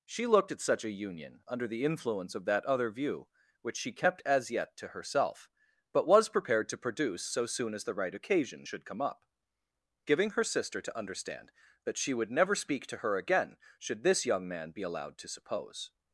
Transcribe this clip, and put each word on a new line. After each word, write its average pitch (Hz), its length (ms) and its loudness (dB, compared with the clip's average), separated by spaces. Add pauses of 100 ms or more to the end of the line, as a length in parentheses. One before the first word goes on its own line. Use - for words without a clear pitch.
She 233 220 -4
looked 202 240 6
at - 100 -6
such 120 220 2
a 110 80 -4
union 87 560 -8
under 120 200 -4
the 113 180 -2
influence 113 500 -2
of 98 100 -6
that 104 200 4
other 123 260 2
view 110 360 -4 (340)
which 117 160 -6
she - 140 -6
kept 180 340 2
as 135 240 4
yet 107 280 -2
to 101 120 -12
herself - 600 -2 (440)
but 139 140 4
was 214 220 8
prepared 113 400 2
to - 80 -6
produce 117 440 -2
so - 240 -2
soon 117 280 -4
as 104 100 -8
the 113 100 -4
right 92 220 -2
occasion 104 500 0
should - 220 -10
come 101 160 -10
up; - 260 -6 (800)
giving 185 260 2
her 226 120 0
sister - 380 -2
to - 160 -8
understand 92 520 -8 (360)
that 110 120 -4
she 139 160 -2
would 113 160 0
never 185 260 4
speak - 300 -4
to 113 120 -10
her 101 200 0
again 160 400 0 (220)
should 113 240 -6
this 185 220 2
young 95 220 2
man 82 240 -6
be 87 120 -8
allowed 78 340 -6
to - 120 -16
suppose - 600 -8 (220)